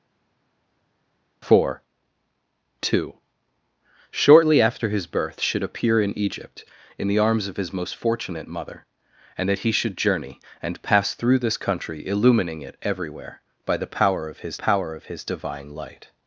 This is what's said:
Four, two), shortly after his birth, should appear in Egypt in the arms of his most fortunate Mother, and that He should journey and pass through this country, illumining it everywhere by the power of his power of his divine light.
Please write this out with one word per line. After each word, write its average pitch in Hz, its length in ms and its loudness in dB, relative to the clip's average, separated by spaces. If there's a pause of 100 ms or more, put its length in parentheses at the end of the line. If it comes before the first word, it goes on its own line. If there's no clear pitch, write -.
(1400)
Four, 82 400 4 (960)
two), 80 360 -2 (960)
shortly 156 520 6
after 113 260 0
his 101 200 -2
birth, 80 340 -4
should - 200 -2
appear 113 380 0
in 101 180 0
Egypt - 460 -6 (340)
in 101 120 -4
the 104 100 2
arms 110 300 2
of - 80 -8
his 95 160 -4
most 90 240 -6
fortunate 113 500 -4
Mother, 82 380 -10 (520)
and 95 120 -2
that 98 180 -2
He 110 60 0
should 101 240 -2
journey 80 420 -2 (220)
and 87 200 -6
pass - 320 2
through 123 260 2
this 120 180 -2
country, 82 500 -6
illumining 101 540 2
it 67 200 -12
everywhere 80 600 -6 (240)
by 90 100 2
the 87 180 -6
power 90 360 2
of 76 100 -16
his 82 200 -10
power 92 360 0
of 78 100 -16
his 85 180 -10
divine 73 520 -8
light. 73 340 -14 (180)